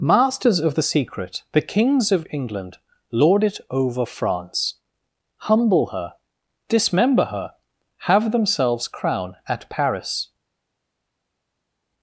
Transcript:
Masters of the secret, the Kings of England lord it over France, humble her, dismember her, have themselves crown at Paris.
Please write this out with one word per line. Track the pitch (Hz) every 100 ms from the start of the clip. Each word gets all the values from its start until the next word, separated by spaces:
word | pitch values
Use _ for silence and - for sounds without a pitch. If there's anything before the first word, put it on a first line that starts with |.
Masters | 135 214 262 - 247 180
of | 156
the | 143
secret, | - 151 123 - 92 - _
the | 156
Kings | - 208 247 285 214
of | 180 156
England | 147 110 104 92 - _ _ _
lord | 117 156 196
it | 214 - -
over | 135 131 120
France, | 120 - 107 90 87 - - - _ _ _ _ _ _
humble | - 220 233 175 123
her, | 95 87 - _ _ _ _ _
dismember | 226 - 175 254 240 104
her, | 101 90 _ _ _ _ _
have | - 202 220
themselves | 233 208 - 123 120 -
crown | - 175 117 90 90 -
at | 120 -
Paris. | - 139 98 - - - _ _ _ _ _ _ _ _ _ _ _ _ _ _ _ _ _